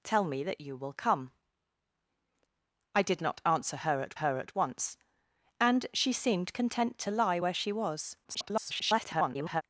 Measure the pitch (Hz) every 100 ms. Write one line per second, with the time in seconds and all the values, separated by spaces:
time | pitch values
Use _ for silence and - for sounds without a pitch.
0 | - 220 180 135 165 - 143 127 139 -
1 | 240 165 127 _ _ _ _ _ _ _
2 | _ _ _ _ _ _ _ _ _ 208
3 | 196 185 156 - - 160 - 143 160 139
4 | 135 - 151 131 - 196 147 123 - -
5 | _ _ _ _ _ _ 240 254 - -
6 | 262 240 254 185 180 - 240 - 240 -
7 | - 214 214 175 180 185 208 208 202 156
8 | - - - - - 208 - - - 220
9 | - 165 139 131 156 165